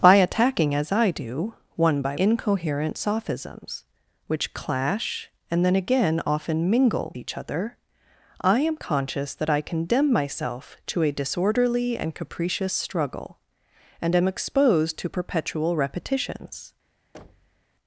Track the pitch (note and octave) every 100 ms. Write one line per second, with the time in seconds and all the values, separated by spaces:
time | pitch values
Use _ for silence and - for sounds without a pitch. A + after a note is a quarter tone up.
0 | F3+ G3 F3+ - B3+ C4 D3+ C#3+ D3 G#3
1 | A3 - B2 C3 G#3+ - _ - E3 C#3+
2 | C3+ C#3+ G3 A3+ - G3 E3 C#3+ D#3 -
3 | G#3+ A3 - B2+ - - - - _ _
4 | _ _ _ D#3 - - - C3 C3+ G#3
5 | - - - _ _ E3+ F3+ F#3+ F#3 C4
6 | F3+ E3 - D3+ - D#3+ E3+ A#3+ C4 D3+
7 | - B2 - - C3+ D3 A3 _ _ _
8 | _ _ _ _ - A3+ D#4 D#4 - D3
9 | C3+ C#3 C#3 - D#3 D3+ - E3 E3+ B3+
10 | D4 G3+ C#3+ - C3+ A#2+ - - - F3
11 | D#3 C#3+ C3+ - G3 A3 B3 A#3+ B3 A#3+
12 | E3 - D#3 - F3 - F#3+ - - F3+
13 | C#3+ - - - _ _ _ _ - _
14 | E3+ F3 F#3 F#3 - C4+ C#4+ E3+ D#3+ -
15 | E3+ - - E3+ - D#3+ D#3+ E3+ C#3 F#3
16 | - C4+ - - - - - _ _ _
17 | _ - - _ _ _ _ _